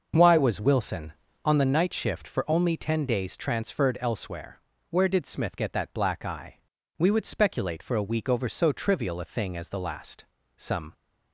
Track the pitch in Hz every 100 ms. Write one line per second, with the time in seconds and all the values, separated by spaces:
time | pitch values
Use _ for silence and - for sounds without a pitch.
0 | _ 160 175 165 135 104 107 135 - 87
1 | 78 - _ _ 151 151 135 143 180 -
2 | 117 87 - - - 160 175 165 - 156
3 | 131 104 95 - - 117 113 - 135 120
4 | 123 113 - 85 73 - _ _ _ 175
5 | 190 180 - - 107 - 113 107 85 113
6 | 98 87 98 78 73 _ _ _ _ _
7 | 180 214 - - 208 - 92 82 - 117
8 | 98 117 - 123 123 - 165 135 - 175
9 | 101 85 85 - 98 87 82 98 90 73
10 | - - - _ _ _ - 90 78 -
11 | _ _ _